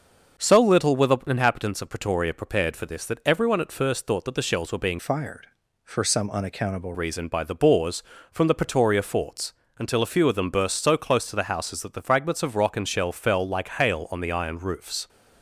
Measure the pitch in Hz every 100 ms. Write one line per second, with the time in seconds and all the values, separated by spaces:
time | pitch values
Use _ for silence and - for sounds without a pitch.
0 | _ _ _ _ - 208 233 180 147 131
1 | 135 131 - 127 123 - 107 98 92 -
2 | 104 90 85 - - 107 82 - - 82
3 | - 117 - 165 233 202 - - 135 123
4 | - 98 - 127 - 92 82 98 98 85
5 | - 139 143 - - _ _ _ - -
6 | 101 117 101 101 95 - 101 95 90 87
7 | 82 - 85 82 80 90 151 107 82 -
8 | - - - - 160 156 - 135 113 104
9 | - 113 73 - - _ _ _ 117 117
10 | 113 180 151 104 92 98 95 - 147 156
11 | - 123 - 104 95 101 - 90 101 -
12 | - 131 147 160 151 107 104 113 95 -
13 | 87 - 117 95 95 92 - - 131 82
14 | - 87 85 87 82 82 92 82 - -
15 | - _ _ _